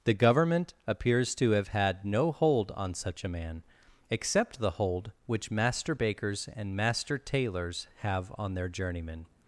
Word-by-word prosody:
The 115 - +5
government 165 - +5
appears 120 0 +2
to 125 -4 +3
have 100 -3 +3
had 100 -2 +1
no 105 +12 +2
hold 145 - +3
on 95 -2 -5
such 90 0 -6
a 100 - -3
man, 80 -2 -7 0.5
except - - +1
the - - 0
hold 95 +2 -2
which 110 -4 -3
master 110 +6 +1
bakers 105 -6 -2
and 100 -2 -6
master 115 +7 +1
tailors 90 -11 -2
have 95 -3 -3
on 100 -3 -5
their 90 0 -3
journeymen. 85 -3 -6
105 Hz, 160 wpm, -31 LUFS, 90-120 Hz, 0.5 s, The